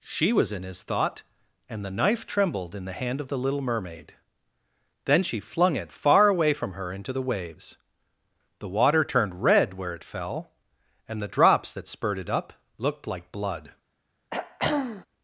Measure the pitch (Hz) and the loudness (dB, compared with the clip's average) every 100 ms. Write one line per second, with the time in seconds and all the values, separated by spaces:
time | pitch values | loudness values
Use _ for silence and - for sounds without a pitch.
0 | - - 196 233 101 98 92 90 - 107 | -8 -2 2 2 0 -2 -6 -8 -4 0
1 | 160 - _ _ _ _ _ 107 101 95 | 0 -2 _ _ _ _ _ -8 -6 0
2 | 156 233 - - 190 107 87 101 92 92 | 0 0 -2 0 0 0 -6 -6 -8 -6
3 | 123 135 135 135 131 143 131 113 92 82 | -4 -4 -4 -2 -2 -2 -2 -2 -4 -12
4 | 78 _ _ _ _ _ _ _ _ _ | -16 _ _ _ _ _ _ _ _ _
5 | - 156 185 107 - - 180 127 85 - | 2 4 4 -4 -6 2 2 2 -6 0
6 | 147 175 208 185 156 143 104 92 90 95 | 6 6 6 4 2 2 -4 -4 -6 -4
7 | 101 131 127 104 87 80 - - _ _ | -4 -4 -2 -2 -4 -10 -16 -16 _ _
8 | _ _ _ _ _ _ 95 98 131 156 | _ _ _ _ _ _ -4 2 4 4
9 | 147 127 104 90 123 208 110 95 90 85 | 2 2 0 0 4 4 2 -2 -6 -6
10 | - 95 87 131 170 _ _ _ _ _ | -8 -8 -6 -6 -10 _ _ _ _ _
11 | - 110 104 135 175 151 - 101 - - | -8 -6 -4 4 6 6 0 -8 -8 -4
12 | 107 95 90 127 - - _ - 127 147 | -2 -2 -2 -4 -4 -20 _ -4 -4 -4
13 | - 92 85 104 101 82 73 _ _ _ | -6 -8 -8 -6 -4 -4 -10 _ _ _
14 | _ _ _ - - - - 294 254 202 | _ _ _ -8 -8 -4 0 0 -2 -8
15 | - _ | -16 _